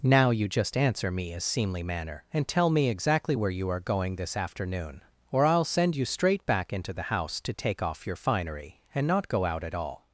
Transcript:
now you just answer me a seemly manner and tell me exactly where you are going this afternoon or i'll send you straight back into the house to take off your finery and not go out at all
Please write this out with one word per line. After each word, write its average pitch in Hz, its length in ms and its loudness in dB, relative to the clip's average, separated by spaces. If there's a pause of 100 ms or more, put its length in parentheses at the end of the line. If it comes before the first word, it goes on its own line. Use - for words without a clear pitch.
now 131 280 6
you 107 160 2
just - 280 0
answer 123 360 0
me 90 200 -2
a 85 80 -6
seemly 92 440 -2
manner 82 500 -6
and 151 140 0
tell 175 240 4
me 147 180 4
exactly 151 460 0
where 104 160 0
you 92 180 -2
are 90 100 0
going 95 360 0
this 90 200 -6
afternoon 90 680 -6 (300)
or 135 140 4
i'll 165 180 4
send 175 320 2
you 135 100 0
straight 190 420 0
back 98 260 0
into 95 180 -4
the 92 120 -6
house - 400 -4
to 127 100 -4
take - 300 -2
off 82 240 -4
your 92 100 -4
finery 80 680 -4 (140)
and 139 100 0
not 185 220 0
go 95 160 0
out 82 200 -2
at 82 100 -6
all 78 400 -6